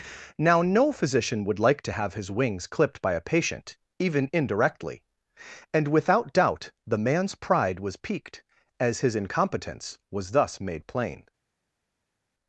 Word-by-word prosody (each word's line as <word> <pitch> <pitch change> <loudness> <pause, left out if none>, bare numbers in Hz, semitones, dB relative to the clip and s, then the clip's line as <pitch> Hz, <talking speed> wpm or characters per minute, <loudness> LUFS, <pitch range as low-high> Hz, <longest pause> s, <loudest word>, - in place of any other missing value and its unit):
Now 170 +2 +6
no 225 +11 +4
physician 135 - 0
would 105 +1 -2
like 140 +6 +4
to - - -4
have 100 -3 -4
his 105 -2 -8
wings 100 -5 -2
clipped - - 0
by - - 0
a 80 - -2
patient, 160 - -2 0.2
even 145 -7 +1
indirectly, 130 -12 0 0.7
and 155 -2 +2
without 155 0 +3
doubt - - +2 0.2
the - - 0
man's 165 - 0
pride 95 - +1
was 100 -1 -6
piqued - - -9 0.3
as 120 -3 0
his 125 -5 +1
incompetence 100 -3 -3
was 95 -1 -7
thus 145 -4 +2
made 85 -6 -8
plain. - - -5
130 Hz, 145 wpm, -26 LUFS, 100-160 Hz, 0.7 s, Now